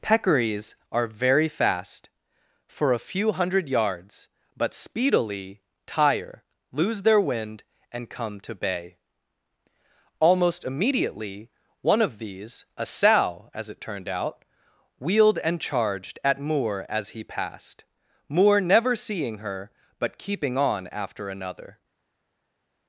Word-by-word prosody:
Peccaries 125 - +2 0.2
are 120 0 +1
very 130 +8 +3
fast 90 -10 -1 0.6
for 140 -4 +1
a 120 - -3
few 210 +4 0
hundred 185 -1 0
yards, 100 -7 -2 0.3
but - - -1
speedily 100 - +1 0.3
tire, - - +1 0.3
lose 195 - -1
their 220 0 +7
wind, 110 - -3 0.3
and 120 -1 -8
come 110 -4 -7
to 115 +3 -10
bay. 90 -2 -4 1.2
Almost 175 +1 +5
immediately 120 - -2 0.3
one - - +4
of 110 - 0
these, 105 +1 -8
a - - -3
sow, - - +4
as - - -6
it - - -14
turned - - -8
out, - - -4 0.5
wheeled 215 - +5
and 165 0 -1
charged 105 -8 -2
at 140 0 +3
Moore 130 -10 -2
as 110 -1 -2
he 110 -1 -10
passed, - - -8 0.4
Moore 205 +7 +5
never 230 +7 +4
seeing 165 - -1
her 100 -1 -7 0.3
but - - -3
keeping 145 -11 -3
on 100 -10 +1
after 100 0 -7
another. 95 -2 -10
120 Hz, 125 wpm, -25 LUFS, -, 1.2 s, their